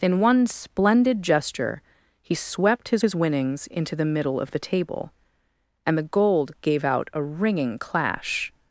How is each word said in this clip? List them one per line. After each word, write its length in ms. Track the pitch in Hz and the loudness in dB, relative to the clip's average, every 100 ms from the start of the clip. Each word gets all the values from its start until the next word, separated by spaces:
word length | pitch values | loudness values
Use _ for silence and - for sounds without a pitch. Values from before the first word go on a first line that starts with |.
In 180 | 185 180 | 2 4
one 280 | 220 254 240 | 4 4 2
splendid 720 | - - - 202 233 247 226 | -2 -8 2 4 6 4 0
gesture 640 | 170 151 - - 113 127 _ _ _ _ | 2 2 2 -6 -6 -6 _ _ _ _
he 100 | _ | _
swept 560 | 170 - - 202 240 - | -4 -4 2 2 2 0
his 160 | 220 | 0
his 160 | 220 170 | 0 2
winnings 500 | 165 143 131 139 - | 0 2 -2 -4 -6
into 280 | 175 156 156 | -6 -4 -2
the 80 | |
middle 380 | 156 151 143 131 | 0 0 -2 -2
of 100 | - | -4
the 80 | 151 | -6
table, 540 | - 185 170 - - _ _ _ _ _ _ _ - | -2 -4 -2 -8 -10 _ _ _ _ _ _ _ -2
and 120 | 160 | -2
the 60 | |
gold 480 | 156 202 208 175 139 - | 0 2 4 2 0 -4
gave 240 | - 147 | -2 0
out 260 | 143 127 - | 0 -2 -2
a 100 | 156 | -6
ringing 540 | 143 156 220 185 127 107 | -6 -2 -2 0 -2 -4
clash. 720 | - 170 127 - - - - _ _ | -4 -2 -2 -4 -8 -8 -8 _ _